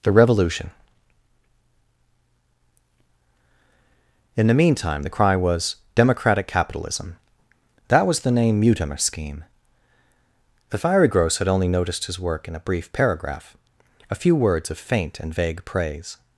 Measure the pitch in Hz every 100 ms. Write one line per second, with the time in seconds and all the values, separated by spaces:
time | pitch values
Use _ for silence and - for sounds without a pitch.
0 | 104 101 117 107 87 - - _ _ _
1 | _ _ _ _ _ _ _ _ _ _
2 | _ _ _ _ _ _ _ _ _ _
3 | _ _ _ _ _ _ _ _ _ _
4 | _ _ _ - 110 127 170 135 87 73
5 | 71 - 101 95 90 85 - - _ -
6 | 123 120 117 101 - 92 80 - - -
7 | 87 85 _ _ _ _ _ _ _ 139
8 | 190 156 131 123 113 107 113 110 76 73
9 | - - 76 71 - _ _ _ _ _
10 | _ _ _ _ _ _ _ 107 170 190
11 | 147 95 82 - 95 95 90 90 90 -
12 | - 90 90 80 - 82 - 87 - -
13 | 127 82 71 69 - _ _ _ _ _
14 | _ 101 175 165 110 82 - - - 117
15 | 82 - 80 78 85 82 - 95 82 73
16 | - - _